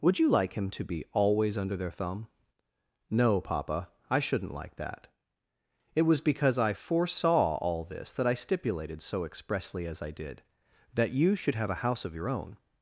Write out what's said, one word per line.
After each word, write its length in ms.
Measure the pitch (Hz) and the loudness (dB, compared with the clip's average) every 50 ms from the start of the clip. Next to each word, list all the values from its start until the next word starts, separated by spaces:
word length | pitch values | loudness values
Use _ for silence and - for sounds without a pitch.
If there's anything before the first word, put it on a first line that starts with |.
Would 160 | - 170 190 | 4 4 4
you 100 | - 320 302 | 4 4 4
like 240 | 156 110 95 92 - | 6 4 2 2 -2
him 160 | 110 98 95 | -4 -4 -4
to 120 | - - 101 | -4 -6 -4
be 220 | 87 87 80 - _ - | -4 -4 -6 -6 _ 0
always 440 | 104 101 101 104 107 107 107 98 | 2 4 4 4 4 2 0 0
under 200 | 104 98 95 98 | -2 -2 -2 -2
their 140 | 87 92 87 | -4 -4 -6
thumb?" 360 | - - 95 90 92 107 113 - _ _ _ _ _ _ _ _ _ _ _ _ _ _ _ _ | -4 -4 -6 -4 -4 -6 -10 -12 _ _ _ _ _ _ _ _ _ _ _ _ _ _ _ _
"No, 300 | 107 117 123 117 104 92 | 0 2 4 4 4 2
papa; 500 | - - 80 76 73 - 78 82 92 - _ _ _ _ | 0 -2 -4 -4 -2 -2 -4 -4 -4 -8 _ _ _ _
I 100 | 123 147 | -2 0
shouldn't 340 | 143 - 139 104 - 80 69 | 0 0 -2 -2 -2 -6 -8
like 220 | 71 76 76 _ | -8 -10 -10 _
that." 300 | - 78 73 - - - _ _ _ _ _ _ _ _ _ _ _ _ _ _ _ _ _ _ | -8 -8 -8 -8 -12 -18 _ _ _ _ _ _ _ _ _ _ _ _ _ _ _ _ _ _
"It 60 | 156 | 2
was 200 | 165 160 160 143 | 4 4 2 4
because 360 | - 156 135 - 147 135 120 | 4 0 0 4 2 2 4
I 160 | 123 117 107 | 4 2 0
foresaw 880 | 101 - - - 170 170 175 175 - - - 165 170 156 101 82 76 | 0 -4 -4 0 0 0 0 0 -2 0 2 4 4 4 4 2 0
all 280 | - - 87 85 82 82 | 0 0 0 -2 -2 -4
this 280 | 87 82 - - - | -8 -10 -10 -10 -8
that 140 | - - 127 | -4 0 0
I 80 | 123 127 | 0 0
stipulated 680 | - - - 185 175 - 123 92 80 78 76 80 80 | 0 0 -2 -2 0 0 -2 -2 -2 -4 -6 -8 -8
so 240 | - - - 95 87 | -8 -6 -4 -4 -4
expressly 640 | 78 - - - - 104 95 - - - 92 85 | -4 -8 -12 -6 -4 -4 -4 -4 -4 -6 -6 -6
as 140 | 82 80 - | -6 -6 -6
I 100 | 80 76 | -8 -8
did 320 | 76 - 78 73 64 - _ _ _ _ _ _ _ _ _ _ - | -8 -8 -10 -10 -10 -12 _ _ _ _ _ _ _ _ _ _ 0
that 160 | 120 117 92 | 0 0 2
you 240 | 127 131 156 185 208 | 2 4 4 4 4
should 200 | - - 151 120 | 2 0 -2 0
have 160 | 110 110 101 | 0 -2 -2
a 120 | 92 85 - | -2 0 0
house 220 | 120 127 - - | 0 0 0 -4
of 80 | 92 80 | -8 -6
your 160 | 80 85 117 | -4 -4 -2
own. 280 | 135 98 - - - _ _ _ _ _ | -4 -4 -6 -8 -14 _ _ _ _ _